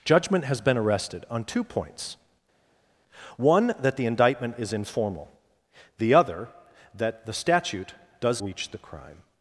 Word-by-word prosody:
Judgment 170 +3 +4
has 130 -4 -2
been 130 0 +3
arrested 105 -5 -1
on 115 -1 -4
two 240 - -2
points, - - -7 1.2
one 190 - +5
that 135 0 +1
the 125 -3 -1
indictment 120 +1 +2
is 110 -2 -6
informal, 100 -6 -4 0.7
the - - +4
other - - +4 0.5
that 115 +1 -4
the 110 - -8
statute 170 - 0 0.3
does 120 -3 0
reach 95 -2 -7
the - - -11
crime. - - -19
120 Hz, 140 wpm, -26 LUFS, 110-150 Hz, 1.2 s, one